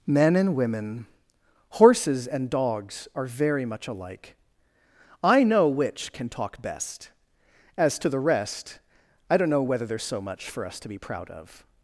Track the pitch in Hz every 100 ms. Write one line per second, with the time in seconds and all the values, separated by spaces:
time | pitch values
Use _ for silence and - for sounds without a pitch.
0 | - 143 156 180 190 135 120 110 107 117
1 | 110 _ _ _ _ _ _ - 226 240
2 | 160 135 120 135 127 135 131 107 98 -
3 | - - 131 120 151 143 123 110 - 101
4 | 90 95 - _ _ _ _ _ _ _
5 | _ _ 175 262 233 220 156 135 127 -
6 | - - 120 - 104 - 104 78 - -
7 | - _ _ _ _ _ _ - 160 -
8 | 170 135 147 123 104 - - - _ _
9 | _ _ _ 180 170 143 131 127 113 110
10 | - 110 98 92 - - 92 - 110 101
11 | - 90 87 85 82 - _ _